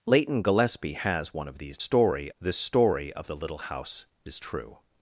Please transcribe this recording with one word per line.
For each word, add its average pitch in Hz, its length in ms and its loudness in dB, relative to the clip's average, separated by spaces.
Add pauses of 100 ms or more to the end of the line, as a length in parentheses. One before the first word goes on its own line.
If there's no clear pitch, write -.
Leighton 139 340 4
Gillespie 98 540 2
has 85 360 -2
one 76 160 -8
of 69 120 -16
these 71 240 -10
story. 87 640 2
This 90 180 0
story 85 540 2
of - 140 -10
the 82 100 -6
little - 280 -8
house - 420 -10 (180)
is - 160 -10
true." - 380 -10 (240)